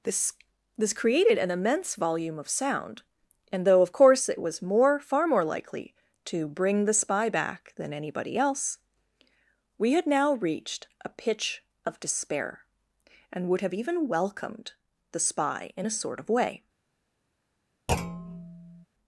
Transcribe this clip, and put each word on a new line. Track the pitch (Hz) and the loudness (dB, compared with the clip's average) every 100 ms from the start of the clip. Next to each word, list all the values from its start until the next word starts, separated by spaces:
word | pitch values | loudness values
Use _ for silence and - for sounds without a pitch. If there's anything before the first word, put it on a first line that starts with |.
This | - - - - _ _ _ - | -4 -2 -4 -6 _ _ _ -4
this | 214 | -2
created | - 226 269 403 220 | 0 2 4 4 4
an | 180 | 0
immense | 180 202 311 359 | 0 0 0 -4
volume | - 165 165 165 156 | -4 -2 -2 -4 -8
of | - | -6
sound, | - 269 208 - - _ _ _ _ _ | -4 -2 -2 -6 -14 _ _ _ _ _
and | 190 185 | 0 6
though, | 185 | 6
of | 180 | 6
course, | - 269 262 - | 8 8 8 2
it | - | -4
was | 165 - | -6 -6
more | 180 208 269 285 | 0 4 4 2
far | - 277 330 | -2 0 2
more | 226 | 2
likely | 156 - - - - _ _ _ | 2 -4 -6 -12 -12 _ _ _
to | - 170 151 | -8 -4 -4
bring | 147 185 202 | -2 2 2
the | 208 | 2
spy | 214 - 202 226 | 0 2 0 2
back | 165 151 - - - | 0 -2 -6 -16 -10
than | 151 | -8
anybody | 147 151 - - | -6 -8 -6 -4
else, | 123 277 269 - - _ _ _ _ _ _ _ _ _ _ | 0 0 0 -6 -8 _ _ _ _ _ _ _ _ _ _
we | 226 | 2
had | 320 349 | 2 2
now | 277 294 | 2 2
reached | 262 180 156 - - - _ | 2 -2 -4 -8 -12 -14 _
a | - | -16
pitch | - - 220 - - _ _ | -6 -4 -2 -4 -8 _ _
of | - - | -12 -8
despair, | - - - 147 - - _ _ _ _ _ - _ | -6 -6 -4 -6 -6 -10 _ _ _ _ _ -20 _
and | 185 180 | -6 -2
would | 180 | 0
have | 190 | 0
even | 185 262 349 285 | -4 -4 -2 0
welcomed | 165 196 - - - - - _ _ _ | 0 -2 -4 -10 -10 -16 -18 _ _ _
the | 165 | -4
spy | - - 147 123 90 - | -2 0 -2 -4 -8 -6
in | |
a | 202 220 | -6 -4
sort | - 120 | -6 -8
of | - | -2
way. | 240 208 - _ _ _ _ _ _ _ _ _ _ _ _ - - - - 175 - - - - 170 - _ | 0 0 -4 _ _ _ _ _ _ _ _ _ _ _ _ -4 -4 -4 -12 -12 -16 -16 -18 -20 -20 -20 _